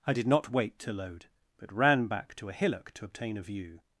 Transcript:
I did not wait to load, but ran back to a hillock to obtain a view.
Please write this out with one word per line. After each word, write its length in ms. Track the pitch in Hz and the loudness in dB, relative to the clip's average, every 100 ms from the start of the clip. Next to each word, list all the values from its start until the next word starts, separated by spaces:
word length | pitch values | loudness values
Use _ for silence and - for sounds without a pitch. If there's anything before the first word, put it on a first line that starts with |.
| - | 0
I 60 | |
did 120 | 123 | 0
not 240 | 117 151 - | 4 4 4
wait 300 | 131 107 _ | 0 0 _
to 140 | - | -6
load, 340 | 101 92 85 - _ _ _ | -4 -6 -10 -18 _ _ _
but 120 | 110 | -10
ran 360 | 98 143 139 113 | 4 6 6 4
back 260 | 104 - | -2 -6
to 140 | - 101 | -12 -10
a 40 | |
hillock 380 | 95 196 98 - | -2 0 0 -8
to 100 | - | -14
obtain 320 | 101 - 117 104 | -14 -8 -6 -6
a 60 | |
view. 380 | 95 101 87 82 _ _ | -8 -10 -10 -14 _ _